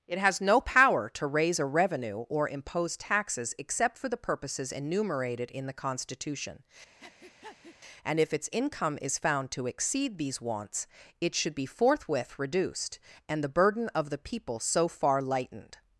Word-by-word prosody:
It 175 - -4
has 195 0 +4
no 205 +5 +7
power 260 0 +7
to 150 - -3
raise 160 +4 +2
a 145 - +2
revenue 140 - +1
or 150 0 0
impose 170 +4 -4
taxes 205 - 0
except 230 - 0
for 265 - -5
the 240 - -2
purposes 140 - -4
enumerated 135 - -2
in 135 0 -8
the 135 - -7
Constitution, 135 +2 -6 1.4
and 150 +2 -1
if 155 0 +3
its 150 0 -2
income 195 - -1
is 140 0 0
found 140 -6 0
to 130 - -5
exceed 270 - -1
these 140 -6 -4
wants 110 -4 -4 0.3
it 170 0 0
should 170 -3 +1
be 135 -2 -4
forthwith 235 - +1
reduced 140 +7 -2 0.3
and 155 -1 -2
the - - -1
burden 210 +9 +3
of 155 -2 -1
the 145 -1 -5
people 145 - -7
so 170 +8 +3
far 135 -4 +2
lightened. 130 -2 -5
150 Hz, 160 wpm, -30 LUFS, 135-190 Hz, 1.4 s, no